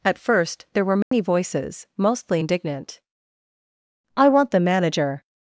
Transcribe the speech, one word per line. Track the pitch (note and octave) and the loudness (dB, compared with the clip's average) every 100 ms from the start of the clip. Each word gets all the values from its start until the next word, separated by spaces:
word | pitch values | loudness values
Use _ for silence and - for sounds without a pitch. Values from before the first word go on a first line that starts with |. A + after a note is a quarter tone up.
At | G3 F3+ | -2 -2
first | - G#3+ E3 - - | 0 0 0 -8 -6
there | G#3 | -2
were | F#3+ | 0
many | G3 - B3 | 0 0 -2
voices, | F#3 F3 F3+ D3+ - - - - | 0 -2 -2 -6 -6 -14 -16 -2
mostly | G3+ B3 - E3+ | -2 -2 -2 -2
indignant: | D#3 F3 D#3+ C#3 - - _ _ _ _ _ _ _ _ _ _ _ - | 0 -4 -4 -8 -12 -20 _ _ _ _ _ _ _ _ _ _ _ 2
"I | C#4 | 4
want | C#4 C4+ | 4 2
the | F#3+ | 2
manager!" | F3 F#3 E3+ D#3+ C#3+ C#3 _ _ | 2 0 0 0 -2 -4 _ _